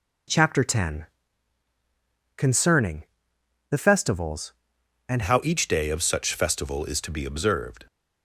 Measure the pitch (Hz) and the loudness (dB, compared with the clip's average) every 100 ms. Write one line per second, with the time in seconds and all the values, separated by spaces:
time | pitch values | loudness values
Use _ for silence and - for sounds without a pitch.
0 | _ _ _ - 160 - 123 110 85 76 | _ _ _ 4 4 4 2 0 -2 -4
1 | 76 _ _ _ _ _ _ _ _ _ | -12 _ _ _ _ _ _ _ _ _
2 | _ _ _ - 135 127 175 160 101 78 | _ _ _ -2 0 2 4 4 2 -4
3 | - _ _ _ _ _ _ 147 - 202 | -14 _ _ _ _ _ _ 2 4 4
4 | - 87 82 78 - _ _ _ _ _ | 2 -2 -4 -6 -10 _ _ _ _ _
5 | - 127 92 123 151 170 - 82 76 78 | -6 -4 2 2 2 -2 0 0 0 -2
6 | - 78 - - 82 - 71 71 - 73 | -2 -2 -4 -2 -2 -2 -4 -6 -4 -6
7 | - 76 67 71 104 82 60 - - _ | -6 -8 -6 -2 0 0 -6 -16 -20 _
8 | _ _ | _ _